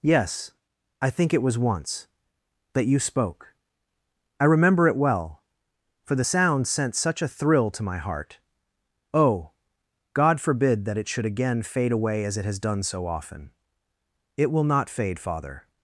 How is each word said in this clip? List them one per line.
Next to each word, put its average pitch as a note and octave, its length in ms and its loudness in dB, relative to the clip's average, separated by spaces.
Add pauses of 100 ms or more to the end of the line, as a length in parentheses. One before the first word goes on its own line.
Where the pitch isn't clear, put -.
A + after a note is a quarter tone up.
Yes, C#3+ 500 0 (500)
I C3+ 80 2
think E3 240 0
it D3 80 2
was B2 160 0
once, A2 500 -4 (680)
that A#2+ 140 0
you C#3 120 2
spoke. - 540 -4 (840)
I C#3+ 60 4
remember E3+ 420 6
it - 80 2
well, G2 480 0 (600)
for - 120 -2
the B2+ 100 2
sound D#3+ 420 2
sent C3 300 -4
such - 260 -2
a D3+ 60 -2
thrill C#3+ 440 2
to - 100 -10
my F#2 160 -4
heart. D#2 420 -8 (720)
Oh! A2+ 400 2 (600)
God D#3 260 2
forbid B2 460 2
that G#2+ 120 -4
it G#2+ 100 -6
should A2 180 -4
again A#2 360 -2
fade B2 300 -2
away A2 320 0
as G2+ 140 -4
it G2 80 -4
has G2+ 120 -4
done G#2 240 -2
so F#2 240 -6
often!" D2 460 -8 (840)
"It C#3+ 140 0
will D#3 140 0
not C#3+ 260 0
fade, F#2+ 300 -4
father. D2 460 -10 (180)